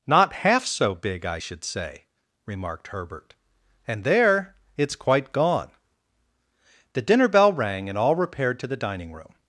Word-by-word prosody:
"Not 195 0 +6
half 245 +7 +3
so 100 - 0
big, 90 +1 -7
I 85 -2 -5
should - - -11
say," - - -8 0.4
remarked 90 -5 -10
Herbert. 95 -4 -12 0.5
"And 110 -4 -6
there, 195 -4 +3 0.2
it's 145 +1 -1
quite 135 +1 0
gone." 160 +5 0 1.2
The - - -3
dinner 245 +5 +5
bell 205 -1 +6
rang 100 - -4
and 100 - -7
all 155 +9 +3
repaired 135 -9 -2
to 135 - -8
the 135 - -5
dining 95 -8 -7
room. 80 0 -19
130 Hz, 160 wpm, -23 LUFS, -, 1.2 s, Not